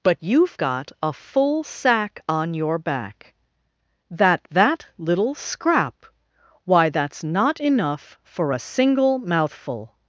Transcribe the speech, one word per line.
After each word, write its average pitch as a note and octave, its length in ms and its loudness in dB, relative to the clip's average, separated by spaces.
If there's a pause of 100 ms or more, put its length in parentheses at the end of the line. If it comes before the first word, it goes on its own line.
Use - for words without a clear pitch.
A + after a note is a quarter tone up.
"But F3 180 2
you've C4+ 380 2
got C3 360 -4 (100)
a D#3 100 0
full C#4+ 500 0
sack A3+ 640 -2
on D#3+ 260 -2
your D#3 240 -2
back." B2+ 560 -8 (760)
"That F3+ 400 2
that G#3+ 360 2 (120)
little F3+ 360 0
scrap! - 720 -4 (580)
Why, E3+ 240 4
that's C#3+ 340 -4
not G3+ 380 0
enough G#3+ 600 -2
for D3 300 -4
a B2+ 80 -2
single C4 600 0
mouthful." D#3 760 -4 (140)